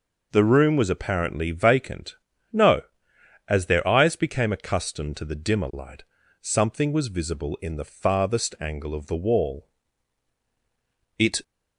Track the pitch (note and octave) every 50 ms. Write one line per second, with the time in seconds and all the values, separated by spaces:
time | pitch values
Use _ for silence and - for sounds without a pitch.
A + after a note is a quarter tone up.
0 | _ _ _ _ _ _ - G#2+ G#2+ G#2+ B2 C#3+ D3+ D3+ D#3 C#3+ A2+ F2+ - -
1 | - - G2 F2 E2+ C2 - D2 E2 E2 E2 E2 A2 A2+ C3 C3+ - - - -
2 | - - - _ _ _ _ _ _ _ - G#3+ A3 E3+ G2 - - _ _ _
3 | _ _ _ _ _ _ _ _ _ - G#2 G2 F2 - F2+ E2+ - F2+ G#2+ C3
4 | D3+ E3+ - _ E3+ D3+ - - A#2+ G#2+ G2+ - - - G2+ F#2 - - - -
5 | D2+ D2 D2 - E2 D2+ D#2 D2+ D#2 G#2 G#2+ G#2+ E2 C2 C2+ C2+ C2 B1+ - -
6 | - _ _ _ _ _ _ _ _ - - A#2 G#2+ A2 - - D3 D3 D3 D#3
7 | C#3+ A#2 F#2 F2+ D#2 E2 E2 C#2 D2 D2 - - - E2 D#2+ D2 C#2 - - -
8 | - G2 F#2+ F#2+ F#2+ F#2+ A#2+ A#2 - - - _ D#2 D#2 D2+ D2 D2 D2+ D2+ D2+
9 | C#2+ - E2+ E2 F2 A2 A#2+ G#2 D#2+ C#2 C2+ C#2 _ _ _ _ _ _ _ _
10 | _ _ _ _ _ _ _ _ _ _ _ _ _ _ _ _ _ _ _ _
11 | _ _ _ - A2 A2+ - - - _ _ _ _ _ _